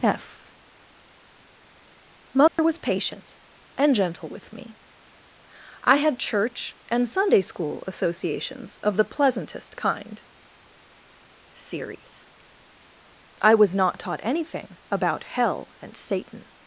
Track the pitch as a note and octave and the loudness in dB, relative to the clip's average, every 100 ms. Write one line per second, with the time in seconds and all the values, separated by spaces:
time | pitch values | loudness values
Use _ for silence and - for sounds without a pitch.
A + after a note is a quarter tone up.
0 | A#3 - - - - - - - - - | 2 0 -8 -18 -20 -20 -20 -20 -20 -20
1 | - - - - - - - - - - | -20 -20 -20 -20 -20 -20 -20 -20 -20 -20
2 | - - - C4 D4+ - D#4+ D#4 - G#3+ | -20 -20 -2 4 6 6 2 2 0 -2
3 | - - - - - - - - D4 A3+ | -2 -8 -16 -20 -20 -20 -14 2 4 4
4 | F3+ E3+ D#3 - - - - - - - | 2 -2 -10 -12 -14 -16 -16 -20 -20 -20
5 | - - - - - - - - - C#4+ | -20 -20 -20 -20 -20 -20 -20 -4 2 4
6 | D4+ B3 - G#3 A#3 - - - - A#3+ | 4 0 -2 0 -2 -4 -10 -12 -4 0
7 | A#3+ F#4 G4+ G3+ F#3 - D3+ C#3 - - | 0 2 4 4 4 -4 -6 -4 -6 -2
8 | E3+ F3 E3+ D3+ - - - - G#3 F#3+ | -2 0 -2 -4 -6 -10 -12 -4 -2 0
9 | G#3 - C#4 G#3+ D#3 - - - G#3 - | 0 2 2 2 -4 -8 -10 -4 -4 -4
10 | G#3 G#3 - - - - - - - - | -10 -16 -18 -20 -20 -20 -20 -20 -20 -20
11 | - - - - - - - D#3 B2 - | -20 -20 -20 -20 -20 -6 -4 -4 -8 -10
12 | - - - - - - - - - - | -10 -10 -12 -20 -20 -20 -20 -20 -20 -20
13 | - - - - G3+ A3 G3+ F#3+ F#3 - | -20 -20 -20 0 4 6 6 4 0 -2
14 | - E3 - D#4+ D#4 D3 - F3 - F#3+ | -8 -6 -4 -4 -4 -10 -12 -20 -4 -2
15 | F3 D#3 - - A3+ C#3+ - - - - | 0 -2 -6 0 0 0 -8 -16 -8 -2
16 | - F#3+ - A#2+ - - | 0 0 -4 -18 -18 -20